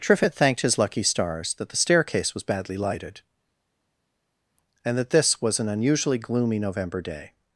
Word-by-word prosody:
Triffitt 205 -6 +3
thanked 135 -4 +2
his 130 -6 +2
lucky - - 0
stars 80 -2 0
that - - -10
the - - -6
staircase - - +3
was - - -8
badly 95 0 -5
lighted, 100 0 -6 1.6
and 120 0 -1
that 125 -1 -3
this 160 -5 +4
was 115 0 +1
an 110 - -3
unusually 130 +4 0
gloomy 115 -1 -2
November 95 -2 -5
day. 80 -4 -11
115 Hz, 160 wpm, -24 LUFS, 95-125 Hz, 1.6 s, this